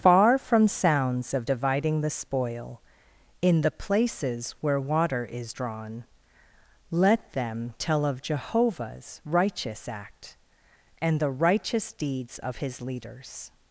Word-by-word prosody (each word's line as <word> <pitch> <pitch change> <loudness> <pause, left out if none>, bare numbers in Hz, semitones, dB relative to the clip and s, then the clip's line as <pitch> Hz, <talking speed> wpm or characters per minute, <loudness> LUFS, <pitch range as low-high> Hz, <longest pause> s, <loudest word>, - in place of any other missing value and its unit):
Far 200 +8 +8
from 225 -4 +5
sounds 135 -10 +2
of 130 -4 -2
dividing 140 +5 0
the 155 - 0
spoil, 120 -4 -3 0.6
In 170 -3 +4
the 155 - +3
places 150 - -1
where 145 -2 +1
water 140 -3 0
is 120 -1 -7
drawn, 110 -1 -8 0.9
Let 195 +7 +3
them 115 -2 -4
tell 155 -2 +1
of 135 -3 -2
Jehovah's 155 - -2
righteous 170 - -1
act, 100 -4 -12 0.6
And 165 -2 +2
the 150 -2 +1
righteous 180 - +1
deeds 130 -5 -5
of 125 -3 -7
his 135 +1 -5
leaders! 125 0 -10
140 Hz, 125 wpm, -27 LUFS, 120-170 Hz, 0.9 s, Far